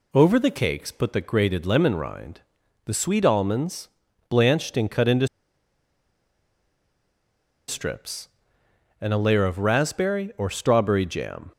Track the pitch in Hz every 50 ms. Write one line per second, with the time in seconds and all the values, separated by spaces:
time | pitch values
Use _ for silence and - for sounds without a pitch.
0 | _ _ - 135 151 175 220 254 247 269 - - 127 85 73 - - - - _
1 | 120 113 - 107 87 - - 110 104 98 92 87 80 90 107 143 175 147 101 82
2 | 71 57 50 50 55 71 82 - _ _ _ _ _ _ _ _ _ - 107 -
3 | - 175 202 220 196 151 110 101 95 98 104 120 151 185 - - - _ _ _
4 | _ _ _ _ _ _ 120 120 117 123 147 160 - - - 127 110 104 - -
5 | 120 117 123 127 131 131 _ _ _ _ _ _ _ _ _ _ _ _ _ _
6 | _ _ _ _ _ _ _ _ _ _ _ _ _ _ _ _ _ _ _ _
7 | _ _ _ _ _ _ _ _ _ _ _ _ _ - - - - 82 57 -
8 | _ - - - - _ _ _ _ _ _ _ _ _ _ _ _ _ _ _
9 | 104 107 107 104 104 110 110 104 98 92 87 98 98 107 113 135 151 151 - -
10 | 185 196 202 202 196 202 - - 101 92 - - - 131 117 117 107 101 104 98
11 | 95 85 - 80 62 50 50 50 80 90 _